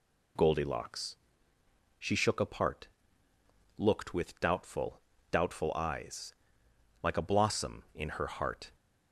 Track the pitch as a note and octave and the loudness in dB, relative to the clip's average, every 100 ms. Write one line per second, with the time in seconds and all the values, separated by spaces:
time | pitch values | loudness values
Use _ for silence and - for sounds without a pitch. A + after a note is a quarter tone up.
0 | _ _ _ - D#2+ D2+ C#2+ A#1+ A1+ - | _ _ _ 4 4 4 0 -4 -6 -10
1 | - - _ _ _ _ _ _ _ _ | -10 -12 _ _ _ _ _ _ _ _
2 | - G2+ - - G#2 - F2 - - _ | -2 2 2 2 -2 0 -2 -2 -20 _
3 | _ _ _ _ _ _ _ - G#2 F#2+ | _ _ _ _ _ _ _ 2 2 2
4 | - F2 E2 - E2+ F#2 - C2+ B1+ - | -2 -4 -4 0 2 2 -2 -6 -6 -8
5 | _ _ _ E2+ F2 - D#2+ - E2 C2 | _ _ _ 2 2 0 -2 0 -2 -4
6 | - - - _ _ _ _ _ _ _ | -8 -12 -14 _ _ _ _ _ _ _
7 | E2+ - E2 G2+ G#2+ - B1+ A1+ - - | -2 -2 2 4 4 2 -6 -8 -16 -8
8 | D2+ - C#2 - C2+ - - _ _ _ | -6 -4 -6 -2 -4 -4 -14 _ _ _
9 | _ | _